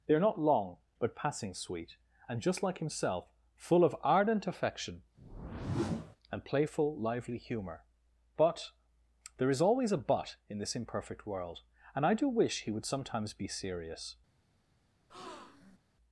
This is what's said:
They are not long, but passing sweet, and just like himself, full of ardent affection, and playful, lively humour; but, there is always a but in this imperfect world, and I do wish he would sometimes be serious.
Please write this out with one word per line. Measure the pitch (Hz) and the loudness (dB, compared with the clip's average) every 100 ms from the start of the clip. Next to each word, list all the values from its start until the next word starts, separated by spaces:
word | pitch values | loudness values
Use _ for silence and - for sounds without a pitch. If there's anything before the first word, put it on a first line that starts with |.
| - | 4
They | |
are | 156 | 4
not | 208 - | 4 4
long, | 151 127 95 - _ _ | 4 4 2 -10 _ _
but | - | -2
passing | - 147 - 104 | 0 -4 -2 -8
sweet, | 92 - 87 85 - _ _ - | -8 -8 -8 -8 -16 _ _ -6
and | 117 | -2
just | 175 180 | 0 0
like | 196 175 | -2 -2
himself, | 156 - 135 90 - _ _ | -6 -2 -2 -2 -6 _ _
full | _ - 175 | _ 4 6
of | 165 - | 6 4
ardent | 135 175 208 220 185 | 4 6 6 2 -2
affection, | - 113 - - 90 _ _ - - - - - - - - - - _ | -2 -2 -2 -10 -10 _ _ -16 -12 -10 -8 -4 -2 0 -2 -6 -20 _
and | 104 | -10
playful, | - 139 151 - 151 151 | -2 0 0 2 0 0
lively | 110 120 117 117 | -2 -2 -4 -10
humour; | - 117 90 80 _ _ _ _ _ - | -6 -6 -6 -12 _ _ _ _ _ 2
but, | 160 - - _ _ _ _ _ - - | 2 2 -14 _ _ _ _ _ -20 0
there | 131 | 2
is | 131 | 4
always | 175 254 240 | 4 4 2
a | 175 | 0
but | 104 117 - - _ | 2 0 0 -14 _
in | 104 | -6
this | 98 | -4
imperfect | 123 110 107 - 107 107 | -4 -4 -6 -6 -10 -6
world, | 95 87 82 _ _ - | -6 -6 -10 _ _ -10
and | 127 156 | 0 2
I | |
do | 220 285 | 4 2
wish | 233 135 - | 4 2 2
he | - | -2
would | 107 - | -4 -2
sometimes | 135 131 113 107 | -4 -2 -4 -4
be | - 98 | -6 -8
serious. | - 98 87 82 80 - - _ _ _ _ _ _ _ _ _ 370 349 302 233 - 196 190 _ _ _ | -6 -6 -6 -6 -10 -12 -16 _ _ _ _ _ _ _ _ _ -16 -16 -16 -18 -20 -20 -20 _ _ _